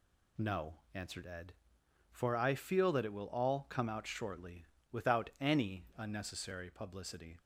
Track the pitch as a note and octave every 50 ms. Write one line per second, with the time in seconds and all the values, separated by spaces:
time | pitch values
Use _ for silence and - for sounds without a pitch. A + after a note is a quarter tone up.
0 | _ _ _ _ _ _ _ - A2 G#2+ G2 F2 D#2 D#2+ E2 - _ _ - G2
1 | F#2 F2+ - F2+ D#2 F2 F2+ E2+ E2+ F2+ - _ _ _ _ _ _ _ _ _
2 | _ _ - - - A#2+ A#2+ A#2 A#2+ C3+ C#3 C3+ - - F#3 F#3 F#3+ F#3 D#3 C3
3 | A2 G#2+ G2+ G2+ G#2 - - A#2+ B2 C3 C#3 C#3+ C#3+ - - C3+ A#2+ A2 A2 A2
4 | - - - - B2 G#2 F2+ E2+ F2+ F2 F2 E2+ D#2+ _ _ _ _ _ - A#2
5 | - C3 A#2 A#2 G2 - - - C3+ C#3+ D#3 D3 A#2 F#2+ F#2+ F#2 F2 - - -
6 | A2 G#2+ G#2 G#2 G2 - - - - F#2+ F#2+ F2+ F2+ F2+ - - A2 F#2+ F2 G2
7 | F2+ - - F2 E2 E2 E2 - _